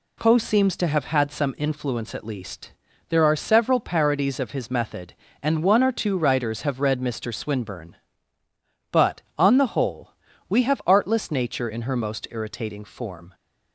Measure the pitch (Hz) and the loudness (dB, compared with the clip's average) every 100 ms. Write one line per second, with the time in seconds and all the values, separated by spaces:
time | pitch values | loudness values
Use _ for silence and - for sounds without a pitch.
0 | _ _ 226 240 - 208 196 - 170 147 | _ _ 4 4 4 2 2 2 0 0
1 | - 156 143 - 139 - 147 151 143 120 | 0 0 0 0 -2 0 -4 -2 -2 -4
2 | 113 - 110 104 92 - - _ _ _ | -4 -8 -8 -8 -10 -14 -18 _ _ _
3 | _ 165 156 151 - 220 226 254 - 175 | _ 2 2 2 4 2 4 0 0 0
4 | 147 143 139 131 123 139 120 127 113 98 | 2 0 -2 -2 -4 -6 -2 -2 -2 -6
5 | 90 _ _ _ 151 160 170 226 262 254 | -12 _ _ _ -2 0 4 4 2 0
6 | 208 190 151 131 113 113 151 127 139 127 | -2 2 2 2 0 -2 -4 0 0 0
7 | 127 117 120 113 - 135 110 92 82 - | -2 -4 -8 -8 -4 -4 -4 -8 -12 -20
8 | _ _ _ _ _ _ _ _ _ 165 | _ _ _ _ _ _ _ _ _ 2
9 | 113 - _ - 185 254 254 165 110 80 | 2 0 _ 2 4 4 2 0 -2 -4
10 | 95 _ _ _ _ 226 240 - - 196 | -18 _ _ _ _ 0 2 0 4 2
11 | - 220 - 143 123 - 120 113 117 127 | 4 -4 -2 -2 -2 -4 -4 -4 -2 -2
12 | 110 107 - 113 107 - 110 104 104 - | -2 -6 -8 -8 -8 -6 -6 -6 -14 -8
13 | 113 90 87 _ _ _ _ | -8 -8 -16 _ _ _ _